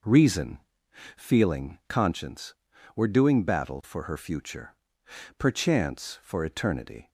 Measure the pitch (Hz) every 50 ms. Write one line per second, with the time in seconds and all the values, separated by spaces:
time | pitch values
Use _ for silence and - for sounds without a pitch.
0 | _ 110 113 151 160 127 87 92 69 60 - - _ _ _ _ _ _ _ -
1 | - - - - - - 131 117 107 90 76 67 69 69 85 _ _ _ - 127
2 | 107 90 80 - - 67 64 - - - _ _ _ _ _ - - - _ -
3 | 113 110 98 131 135 147 143 120 92 82 95 78 65 - 67 69 - - - 85
4 | 76 - 78 - - - 80 73 _ - - 67 58 - _ _ _ _ _ _
5 | _ - - - - - _ _ - 135 - - - 175 160 123 82 71 62 -
6 | - - - - _ - - 87 80 80 _ - - 107 78 64 - - 53 55
7 | - _